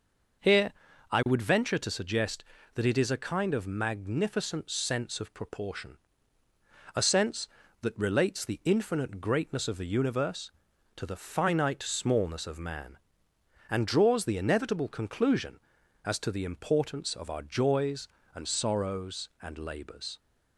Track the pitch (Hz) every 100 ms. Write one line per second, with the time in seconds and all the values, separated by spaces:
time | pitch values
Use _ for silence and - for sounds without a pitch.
0 | _ _ _ _ 190 202 202 - - -
1 | _ 110 123 127 101 190 240 175 - -
2 | 92 113 107 - - - - - 117 123
3 | 127 127 - 175 202 135 95 101 110 104
4 | 98 120 208 208 - 160 - - - 120
5 | 120 - 110 - 101 - 101 - 67 64
6 | _ _ _ _ _ _ _ - - -
7 | - 185 220 - - - - _ 117 -
8 | 101 107 190 - - 101 160 220 - 160
9 | 131 98 92 139 - 131 - 92 87 107
10 | 135 120 147 - - _ _ _ _ -
11 | 98 92 - - 180 165 143 135 - -
12 | 123 123 87 80 85 82 85 78 67 69
13 | _ _ _ _ _ _ - 113 107 135
14 | 214 240 151 95 101 208 247 185 135 -
15 | 107 - 254 233 69 64 _ _ _ _
16 | 101 107 - 98 90 87 - 151 143 143
17 | - - 82 76 73 - 131 139 139 139
18 | - _ _ 87 80 - 113 107 95 95
19 | 92 90 - _ 82 78 78 76 69 -
20 | - - _ _ _